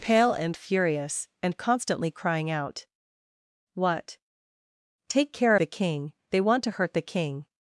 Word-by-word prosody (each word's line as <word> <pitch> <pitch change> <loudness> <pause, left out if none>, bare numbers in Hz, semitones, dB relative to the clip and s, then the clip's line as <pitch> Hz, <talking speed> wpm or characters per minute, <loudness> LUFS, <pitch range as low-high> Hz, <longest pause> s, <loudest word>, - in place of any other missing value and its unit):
"Pale 225 +1 +6
and 165 +1 -3
furious, 160 -8 0 0.2
and 180 -1 0
constantly 235 -9 0
crying 160 -1 -2
out." 150 -3 -5 0.9
"What?" 185 - -1 0.9
"Take 285 +2 +2
care 235 -3 +5
the 165 - +2
king! 155 -7 -3 0.2
they 190 0 +4
want 235 +5 +3
to 215 -5 -2
hurt 175 -1 0
the 165 - +1
king! 150 -6 -4
180 Hz, 140 wpm, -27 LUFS, 160-225 Hz, 0.9 s, Pale